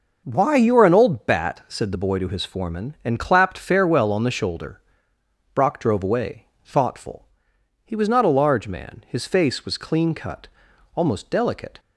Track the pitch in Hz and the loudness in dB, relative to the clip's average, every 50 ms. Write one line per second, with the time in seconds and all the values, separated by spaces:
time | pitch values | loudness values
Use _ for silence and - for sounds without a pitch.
0 | _ _ _ _ _ 139 113 151 196 302 302 269 226 233 247 240 220 175 165 202 | _ _ _ _ _ -6 -2 -2 0 2 4 4 4 4 6 6 6 8 8 6
1 | 247 233 143 107 _ - 110 82 82 85 - - _ _ - - 117 101 90 90 | 6 4 2 -4 _ -2 -2 0 0 -4 -6 -8 _ _ -6 -6 -4 -4 -4 -4
2 | 98 95 95 95 92 92 101 90 - - - 95 92 85 82 87 104 139 151 _ | -2 -2 -2 -2 -2 -4 -6 -8 -8 -8 -6 -6 -6 -6 -6 -8 -10 -10 -12 _
3 | _ 120 117 110 - - 180 180 185 185 - - - - 175 196 190 165 165 143 | _ -4 -4 -4 0 2 4 4 4 2 -2 -18 -4 0 0 2 2 2 2 2
4 | 110 104 101 107 113 123 - - 113 92 85 80 80 65 - _ _ _ _ _ | 2 2 0 0 -2 -2 -2 -2 -4 -6 -6 -8 -10 -12 -14 _ _ _ _ _
5 | _ _ _ _ _ _ _ _ _ _ _ 151 135 143 - - - 117 107 95 | _ _ _ _ _ _ _ _ _ _ _ 0 0 0 0 -2 -2 0 0 0
6 | 92 95 113 123 110 87 - - _ _ _ _ _ _ - 147 127 113 - - | -2 -2 -4 -4 -4 -8 -10 -14 _ _ _ _ _ _ 0 0 0 0 -4 -10
7 | - - - - _ _ _ _ _ _ _ _ _ _ _ _ _ _ 226 214 | -16 -16 -16 -16 _ _ _ _ _ _ _ _ _ _ _ _ _ _ -4 -2
8 | 214 202 233 254 233 175 139 135 143 151 139 110 - 107 90 69 71 - - 113 | 0 2 2 2 2 4 2 2 2 2 0 0 -2 -6 -10 -10 -12 -14 -18 -20
9 | _ _ - 123 - - - 190 170 131 - - _ 95 - - - - 160 160 | _ _ -8 -8 -4 0 0 2 2 2 0 -4 _ -10 -10 -10 -6 -2 0 0
10 | 165 165 156 - - 95 143 - - - _ _ _ _ _ _ _ _ _ 156 | 0 0 -2 -4 -8 -12 -12 -12 -18 -20 _ _ _ _ _ _ _ _ _ -2
11 | 180 - 104 - - _ - 202 240 196 101 - - - _ - _ _ _ | 0 0 -2 -4 -6 _ -2 -2 -2 -2 -4 -6 -12 -18 _ -20 _ _ _